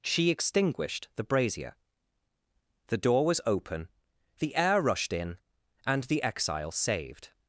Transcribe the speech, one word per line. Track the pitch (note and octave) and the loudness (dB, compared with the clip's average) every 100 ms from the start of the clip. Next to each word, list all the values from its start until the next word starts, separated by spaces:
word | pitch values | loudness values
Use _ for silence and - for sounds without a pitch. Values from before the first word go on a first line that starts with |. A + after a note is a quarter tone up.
She | - - E3+ | 0 2 2
extinguished | D#3+ - G3 G3 - D2+ - - | 2 0 2 2 0 -4 -6 -8
the | - | -8
brazier; | A2+ C3+ A#2+ E2 B1+ - _ _ _ _ _ _ _ _ _ _ _ | 0 2 2 -2 -10 -12 _ _ _ _ _ _ _ _ _ _ _
the | A2 | 0
door | B2 B2 | 4 4
was | D3+ D#3+ | 4 0
open, | A#2 G2 - D#2+ D#2+ _ _ _ _ _ | 2 0 -2 -8 -8 _ _ _ _ _
the | D#3 | -2
air | D3 F3 G3+ | 0 2 2
rushed | C#3 F#2 - | 2 0 -2
in, | E2+ F2 F2 _ _ _ _ | -2 -4 -8 _ _ _ _
and | - C3+ | -2 -2
the | C3 D#3 | 0 -2
exile | B2 - - D#2 D2+ | -2 -4 -4 -4 -4
saved. | - - F#2+ C2+ - - _ | -4 -2 -2 -4 -14 -20 _